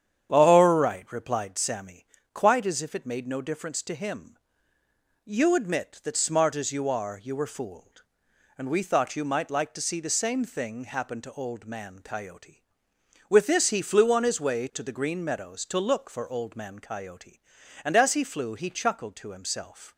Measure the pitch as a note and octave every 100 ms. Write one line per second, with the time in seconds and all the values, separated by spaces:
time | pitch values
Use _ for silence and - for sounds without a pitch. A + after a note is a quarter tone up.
0 | _ _ _ C#3+ D#3 F3 F3 D#3+ C3+ F#2+
1 | - A#2+ A#2+ A#2+ G2+ F#2+ - G#2+ F#2+ F2+
2 | _ _ _ - G3+ B3+ G3 C#3+ D#3 D#3+
3 | B2 B2 B2 C3 C#3 D3+ E3 D3 - D3
4 | G#3 C3 D#2+ _ _ _ _ _ _ _
5 | _ _ - G#3 E4 F4 F#3 D#3+ - -
6 | - - - D#3+ D#3+ C#3+ C#3 C#3 C#3 B2
7 | G#2 G2+ A#2+ C3+ D3 - A2+ E2 _ -
8 | _ _ _ _ _ - C3 E3+ F#3 D#3+
9 | B2 D3 D3 C#3 E3+ C#3+ D3+ D#3+ - E3+
10 | D#3 - A3+ C4 A#3 - A#2 A#2 B2 C3+
11 | B2 A#2 B2+ C#3+ B2+ A#2 G#2+ A2+ G2+ F#2
12 | - A2 G2 F2+ - _ _ _ _ _
13 | _ _ _ G#3 G3+ F4 - G#3 - G3+
14 | A3+ A#3 A#3+ - C#3+ A#2+ B2+ - B2+ A#2
15 | D3 F3 E3 A2+ F2+ F#2 - F#3 G3+ F3
16 | - - A#2 B2 A2+ A#2 G#2 G2+ - G#2
17 | F#2+ F2+ - _ _ _ - - D3 G3
18 | C4 D4 C4+ D#3 A#2+ G#2+ F3+ - A#3 -
19 | A2 - G#2+ F#2 F#2 A2+ F2 - -